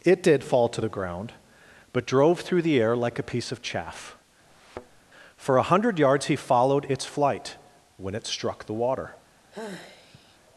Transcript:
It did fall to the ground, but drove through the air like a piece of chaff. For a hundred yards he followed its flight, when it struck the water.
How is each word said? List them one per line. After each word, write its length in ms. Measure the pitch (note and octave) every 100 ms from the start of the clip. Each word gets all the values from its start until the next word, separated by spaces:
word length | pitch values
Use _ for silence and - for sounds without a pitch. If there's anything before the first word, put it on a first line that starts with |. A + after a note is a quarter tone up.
It 200 | E3+ F#3
did 200 | F3+ C#3
fall 260 | - B2+ A#2
to 120 | -
the 100 | A2
ground, 440 | G#2 F2+ F2 A2+ - _ _ - - _
but 120 | B2+
drove 360 | A#2+ C3 D3+ F3
through 220 | - F3+
the 160 | E3 C#3
air 160 | A2
like 240 | A#2+ A#2+ -
a 40 |
piece 280 | - A#2+ -
of 100 | C3
chaff. 560 | - G2+ E2 - - - _ _ _ _ - - - _ _ - - _
For 220 | - B2+
a 40 |
hundred 360 | A#2+ F3+ A#3+ F3
yards 280 | C#3 C#3 -
he 100 | C#3
followed 500 | - B2 C3 C#3 C#3+
its 160 | C3 -
flight, 500 | - C#3+ F#2+ - - - _ _ -
when 160 | F#2+
it 120 | G#2 -
struck 400 | - A2 - -
the 80 |
water. 420 | G#2+ A#2+ B2 D#2+ - _ _ _ - A3 E3+ - - - - _ _ _